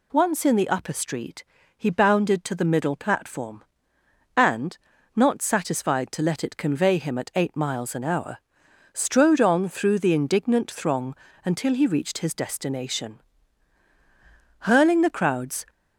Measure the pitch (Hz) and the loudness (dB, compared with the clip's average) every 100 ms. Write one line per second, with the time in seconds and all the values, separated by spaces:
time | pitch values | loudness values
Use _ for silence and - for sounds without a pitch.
0 | _ 285 349 320 294 220 - - - - | _ 2 2 2 2 2 2 -2 -4 -8
1 | - 127 117 - - _ _ _ 214 175 | -6 -8 -8 -14 -20 _ _ _ -2 4
2 | 202 208 208 196 - 180 170 160 143 139 | 4 4 2 0 -2 -2 2 2 0 -4
3 | - 196 - - 113 107 _ _ _ _ | -2 -2 -4 -10 -10 -14 _ _ _ _
4 | _ _ _ - 226 113 151 - _ _ | _ _ _ 2 2 2 -6 -10 _ _
5 | _ - 247 - - 208 - 170 - 131 | _ 0 2 0 -2 -2 -2 -4 -2 -2
6 | 127 - 160 151 160 - 151 139 185 180 | -2 -2 -2 -2 -6 -4 -4 0 2 2
7 | 147 123 123 185 175 - 147 127 120 127 | -2 -6 -4 -4 -2 -2 -4 -4 -6 -6
8 | 135 170 - - _ _ _ _ _ - | -4 -4 -6 -14 _ _ _ _ _ -8
9 | - 254 311 302 208 170 190 - 202 208 | 0 4 4 6 4 4 -2 0 0 2
10 | 190 160 143 196 - 233 - - 170 135 | 2 2 2 0 2 0 -2 -6 -2 -2
11 | 127 - - _ - 175 269 254 285 151 | -4 -12 -20 _ -4 -2 -2 0 2 0
12 | - - 165 - 135 - 139 131 127 - | -2 -6 -6 -4 -8 -6 -6 -6 -6 -8
13 | 113 110 _ _ _ _ _ _ _ _ | -8 -14 _ _ _ _ _ _ _ _
14 | _ _ _ _ _ _ - 254 320 339 | _ _ _ _ _ _ 2 4 6 4
15 | 330 - 165 127 127 - - _ _ | 2 2 0 0 -6 -10 -12 _ _